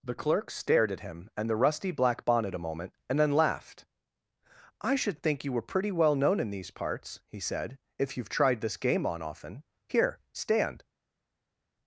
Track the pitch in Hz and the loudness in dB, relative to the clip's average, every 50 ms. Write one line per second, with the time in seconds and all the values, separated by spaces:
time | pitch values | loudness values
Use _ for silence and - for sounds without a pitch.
0 | - 127 123 - - 151 160 202 - - - - - - 135 120 113 104 98 85 | -6 -6 -8 -2 0 0 0 0 0 -6 -12 -8 0 2 4 4 4 2 -2 -6
1 | - 95 82 85 92 107 _ - 110 113 113 107 123 147 156 - - 190 160 127 | -8 -10 -10 -12 -14 -10 _ -4 -2 0 2 4 4 2 2 0 -4 -4 0 2
2 | 127 123 117 - - - 120 117 110 98 90 85 85 80 80 82 87 - _ _ | 2 2 2 0 2 2 2 2 2 -2 -4 -4 -6 -6 -6 -6 -8 -8 _ _
3 | _ - 135 147 151 147 143 151 160 131 78 - - - - - - _ _ _ | _ -2 2 2 4 4 4 4 4 2 0 -4 -8 -18 -20 -20 -20 _ _ _
4 | _ _ _ _ _ _ _ _ _ _ - - - - _ _ - 220 277 262 | _ _ _ _ _ _ _ _ _ _ -20 -20 -20 -20 _ _ -2 -2 0 0
5 | - 220 156 - - 160 147 135 - 139 123 120 113 - - 190 196 208 190 165 | 0 -2 -2 0 0 0 0 0 -2 -2 -2 -2 -2 0 -2 0 0 0 2 4
6 | 160 151 147 139 139 156 202 202 131 104 101 98 90 - _ - - 78 90 131 | 4 4 4 4 4 4 4 2 0 -2 -4 -6 -8 -10 _ -6 -4 -4 -4 -4
7 | - - - - _ _ - 104 - - 95 80 78 98 131 - _ _ _ - | -6 -14 -16 -16 _ _ -10 -8 -6 -4 -4 -4 -4 -6 -10 -14 _ _ _ -4
8 | 135 131 - 131 110 - - - 147 131 127 110 110 107 - - - 127 151 190 | -4 -4 -2 -8 -6 -6 0 2 2 2 2 0 -2 -4 -4 -2 0 0 0 0
9 | 156 98 85 82 82 78 76 - - 76 98 139 - _ _ _ _ _ - 233 | 0 -2 -4 -4 -6 -8 -8 -8 -12 -12 -12 -12 -16 _ _ _ _ _ 0 2
10 | 185 95 - _ _ _ _ - - - 220 226 160 78 64 - - _ _ _ | 2 2 -2 _ _ _ _ -12 -2 0 2 2 2 -2 -4 -10 -18 _ _ _
11 | _ _ _ _ _ _ _ _ _ _ _ _ _ _ _ _ _ | _ _ _ _ _ _ _ _ _ _ _ _ _ _ _ _ _